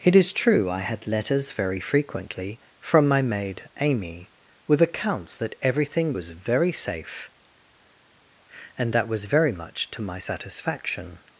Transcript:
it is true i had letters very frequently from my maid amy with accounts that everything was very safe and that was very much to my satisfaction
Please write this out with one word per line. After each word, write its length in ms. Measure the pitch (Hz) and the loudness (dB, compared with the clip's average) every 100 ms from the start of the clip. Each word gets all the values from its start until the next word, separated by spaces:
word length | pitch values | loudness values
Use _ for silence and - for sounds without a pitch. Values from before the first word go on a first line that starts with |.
it 120 | 180 | 8
is 180 | 190 175 | 8 6
true 340 | - 240 165 92 | 2 4 4 2
i 120 | 92 | -2
had 260 | 98 110 | -4 -4
letters 460 | - 110 110 139 135 | -2 -2 0 -2 -2
very 280 | - 95 95 | -4 -2 -4
frequently 800 | - 143 143 95 92 - 92 113 _ _ | 0 0 0 -8 -8 -8 -8 -10 _ _
from 280 | - 160 143 | 4 4 6
my 140 | 139 | 4
maid 480 | 131 104 98 95 - - | 2 0 -2 -6 -14 -2
amy 520 | 147 123 87 85 92 _ _ _ | 0 0 -2 -10 -16 _ _ _
with 160 | - 147 | 2 4
accounts 560 | 165 - 214 127 85 - | 4 2 -4 -4 -6 -8
that 160 | 113 - | -8 -2
everything 540 | 135 131 147 - 165 | -2 0 -2 0 0
was 180 | 107 85 | -2 -6
very 400 | 85 104 127 180 | -10 0 2 2
safe 600 | - - 85 76 - - _ _ _ _ _ _ _ _ _ _ _ _ - - - | -2 -6 -8 -10 -14 -16 _ _ _ _ _ _ _ _ _ _ _ _ -20 -16 -4
and 140 | 117 | 0
that 140 | 113 110 | 0 0
was 200 | 110 101 | -4 2
very 260 | 147 156 | 4 4
much 380 | 90 82 - - | 0 -10 -8 -8
to 100 | - | -6
my 180 | 101 92 | -8 -6
satisfaction 1000 | - 90 98 - - 156 - - 87 87 _ | -6 -8 -8 -6 -6 -6 -6 -8 -10 -14 _